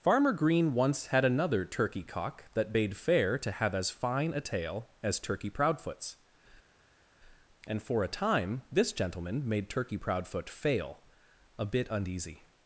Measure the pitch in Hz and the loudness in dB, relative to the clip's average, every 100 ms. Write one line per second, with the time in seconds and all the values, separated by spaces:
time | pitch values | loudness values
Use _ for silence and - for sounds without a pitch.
0 | 165 247 285 208 151 165 165 120 135 139 | 6 6 4 4 4 6 4 4 2 2
1 | - 131 131 127 170 107 90 - 107 98 | 2 4 4 4 2 0 0 0 0 -2
2 | 85 90 92 - - 110 107 113 107 104 | -6 -6 -6 -8 -6 -2 0 0 0 -2
3 | - 170 98 131 120 107 107 95 92 - | 2 4 4 0 -4 -2 0 0 -4 -4
4 | 123 131 160 190 - 92 82 95 117 _ | -2 0 -2 -4 -4 -4 -4 -6 -10 _
5 | 107 - - 98 101 - 147 156 98 - | -4 -4 -4 -4 -4 0 0 0 -6 -10
6 | - - _ _ - - _ _ _ _ | -12 -16 _ _ -20 -20 _ _ _ _
7 | _ _ - - _ _ - 110 - 117 | _ _ -20 -20 _ _ -6 -6 -2 0
8 | 92 - 214 175 90 127 - 143 - - | 0 0 0 2 0 -6 -2 0 0 0
9 | 92 87 87 123 127 107 98 131 123 98 | -4 -2 -4 -4 0 -2 -2 -6 -4 -4
10 | - 92 90 123 - - 147 117 71 - | -2 -4 -2 -8 -8 -4 0 0 -2 -12
11 | - _ _ _ _ - 104 127 123 107 | -20 _ _ _ _ -6 -2 -2 0 -2
12 | 92 90 85 76 - _ | -2 -6 -8 -14 -20 _